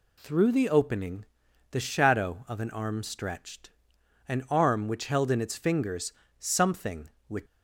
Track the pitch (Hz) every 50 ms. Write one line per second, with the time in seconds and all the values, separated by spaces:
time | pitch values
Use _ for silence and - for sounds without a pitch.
0 | _ _ _ _ - - 147 165 202 240 233 269 254 190 151 147 135 135 123 101
1 | 95 90 90 98 107 _ _ _ _ _ _ _ _ _ - 127 123 - - -
2 | 143 135 131 110 98 90 85 92 123 - 117 101 113 113 110 110 110 110 107 107
3 | 101 - - - 104 95 87 - _ - - - - - _ _ _ _ _ _
4 | _ _ _ _ _ - 131 131 131 - 151 156 170 139 117 107 104 107 113 110
5 | - - 139 139 139 127 131 117 113 113 - - - 165 170 160 113 101 92 87
6 | - - _ _ _ _ _ _ - - - - 180 190 180 - - 104 87 78
7 | 76 - _ _ _ _ - 92 - _ _ _